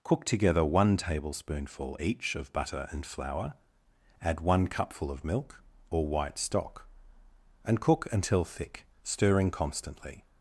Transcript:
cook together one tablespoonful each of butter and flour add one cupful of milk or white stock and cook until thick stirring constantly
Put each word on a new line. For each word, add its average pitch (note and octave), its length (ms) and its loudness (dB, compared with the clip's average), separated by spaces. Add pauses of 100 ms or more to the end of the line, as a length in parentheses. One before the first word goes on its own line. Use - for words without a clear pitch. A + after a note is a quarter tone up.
cook - 220 2
together F2 400 4
one G2 320 6
tablespoonful D2 1040 -6
each - 340 -2
of - 180 -8
butter C#2+ 380 -6
and D2+ 160 -6
flour D#2 480 -6 (680)
add E2 180 0
one F2+ 280 4
cupful - 440 -6
of C2+ 120 -10
milk A2+ 380 -4 (280)
or D#2+ 180 0
white D2 300 -4
stock - 500 -4 (760)
and A2+ 140 2
cook - 320 2
until F#2 320 2
thick - 420 -10 (180)
stirring G2 480 4
constantly - 760 -8 (140)